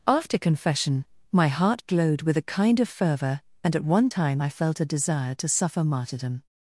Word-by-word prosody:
After 260 -3 +2
confession 145 -4 0 0.3
my 175 -5 +5
heart 190 - +1
glowed 160 -5 +1
with 160 -1 +1
a 160 - +1
kind 215 - +2
of 240 -4 +2
fervor, 145 -7 -1 0.2
and 165 -2 +2
at 160 - -1
one 205 +12 +4
time 150 - -1
I 145 - -1
felt 160 +2 -2
a 165 - 0
desire 145 -3 -1
to 160 +4 -4
suffer 170 +2 +1
martyrdom. 130 -3 -4
160 Hz, 190 wpm, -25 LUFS, 140-180 Hz, 0.3 s, my